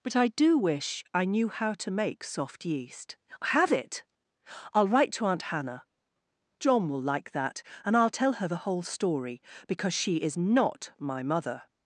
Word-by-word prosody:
But 255 -1 -5
I 245 -1 +5
do 305 +7 +5
wish 155 - -1
I 180 +1 +2
knew 220 +4 +1
how 215 0 -2
to 210 - -6
make 210 +2 -2
soft 145 +3 -7
yeast. 140 -7 -7 0.3
have 365 - +4
it! - - -1 0.7
I'll 210 -1 +5
write 260 +7 +5
to 225 - -2
Aunt 185 -4 0
Hannah. 130 -6 -5 0.8
John 245 - +3
will 140 -2 -3
like 140 +1 -3
that, 135 -2 -4 0.2
and 205 +3 +3
I'll 230 -1 +7
tell 265 +4 +1
her 215 -6 -3
the 175 0 -5
whole 180 -2 -1
story, 130 -11 -3 0.3
because 190 -1 -2
she 180 -1 +1
is 160 -1 -2
not 215 +8 +2
my 135 -2 -5
mother." 160 +3 -2
185 Hz, 175 wpm, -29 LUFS, 145-230 Hz, 0.8 s, I'll